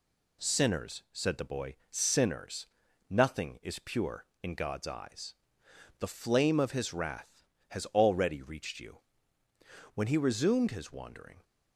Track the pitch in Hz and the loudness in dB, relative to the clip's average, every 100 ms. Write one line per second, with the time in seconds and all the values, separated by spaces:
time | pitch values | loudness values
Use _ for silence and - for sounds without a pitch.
0 | _ _ _ _ - - 135 82 57 - | _ _ _ _ -2 4 4 2 -4 -14
1 | _ - 98 78 73 69 67 - _ - | _ -4 -4 -2 -6 -4 -6 -10 _ -2
2 | - - 113 65 50 - - _ _ _ | 2 4 2 0 -8 -12 -12 _ _ _
3 | _ 101 131 - 78 62 - - - 123 | _ 4 4 2 -8 -8 -10 -10 -6 -4
4 | 82 53 - _ 87 85 78 67 76 60 | -2 -6 -16 _ -8 -4 -4 -4 -8 -10
5 | 50 - - - _ _ _ - - _ | -12 -14 -14 -16 _ _ _ -20 -20 _
6 | 98 - 117 120 151 156 135 131 110 85 | -8 -6 2 4 6 4 2 -2 -4 -4
7 | 80 60 - _ _ _ _ 98 - 104 | -4 -6 -14 _ _ _ _ -10 0 6
8 | 110 92 90 73 65 78 - - 53 - | 6 6 2 0 -10 -10 -10 -10 -14 -18
9 | _ _ _ _ _ _ - - - - | _ _ _ _ _ _ -20 -20 -12 -4
10 | 110 156 139 110 165 254 240 107 76 65 | 0 4 2 2 2 4 2 -2 -10 -12
11 | 60 58 50 50 _ _ _ | -12 -14 -18 -20 _ _ _